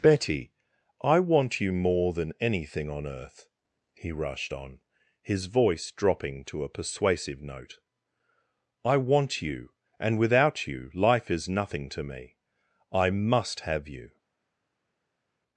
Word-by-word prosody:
Betty, 80 - +4 0.5
I 155 +4 +6
want 155 - +3
you 100 -2 +1
more 90 -1 +2
than 85 -2 -4
anything 80 -10 -2
on 75 0 -7
earth," 65 -3 -13 0.4
he 85 - -9
rushed 80 0 -5
on, 65 -1 -11 0.4
his 95 -3 -3
voice 90 -5 +2
dropping 70 -1 -1
to - - -7
a - - -4
persuasive 70 0 -2
note. 65 -4 -14 1.0
"I 130 +4 +4
want 140 -1 +2
you, 65 -6 -7 0.3
and 110 +2 0
without 125 - +4
you 65 -1 -9
life 110 +5 +3
is 85 0 -2
nothing 95 -8 -3
to - - -6
me. 65 -3 -13 0.6
I 95 0 +4
must 105 +2 +1
have 75 -2 -4
you!" 65 -4 -15
90 Hz, 130 wpm, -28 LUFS, 70-115 Hz, 1.0 s, I